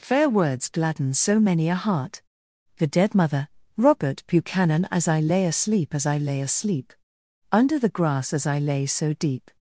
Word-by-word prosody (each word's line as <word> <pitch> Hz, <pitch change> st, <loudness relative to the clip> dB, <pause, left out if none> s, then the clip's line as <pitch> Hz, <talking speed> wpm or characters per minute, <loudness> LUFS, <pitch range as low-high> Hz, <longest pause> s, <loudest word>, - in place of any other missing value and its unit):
Fair 285 Hz, +5 st, +2 dB
words 160 Hz, -, 0 dB
gladden 160 Hz, -5 st, -2 dB
so 205 Hz, +10 st, +3 dB
many 175 Hz, -6 st, +2 dB
a 180 Hz, -, +1 dB
heart. 185 Hz, -8 st, -4 dB, 0.6 s
THE 160 Hz, -, +1 dB
DEAD 180 Hz, +9 st, +1 dB
MOTHER: 155 Hz, -7 st, +1 dB, 0.3 s
Robert 225 Hz, -, +2 dB
buchanan 175 Hz, 0 st, +1 dB
As 175 Hz, -1 st, 0 dB
I 160 Hz, -1 st, +2 dB
lay 175 Hz, +5 st, +1 dB
asleep, 175 Hz, 0 st, 0 dB
as 150 Hz, 0 st, -1 dB
I 145 Hz, 0 st, 0 dB
lay 140 Hz, -2 st, -3 dB
asleep. 135 Hz, -, -2 dB, 0.6 s
Under 260 Hz, +10 st, +4 dB
the 240 Hz, -6 st, +1 dB
grass 150 Hz, -, -2 dB
as 150 Hz, -1 st, -2 dB
I 145 Hz, 0 st, 0 dB
lay 145 Hz, -1 st, -2 dB
so 150 Hz, +3 st, -1 dB
deep. 145 Hz, -4 st, -5 dB
160 Hz, 175 wpm, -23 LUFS, 145-195 Hz, 0.6 s, Under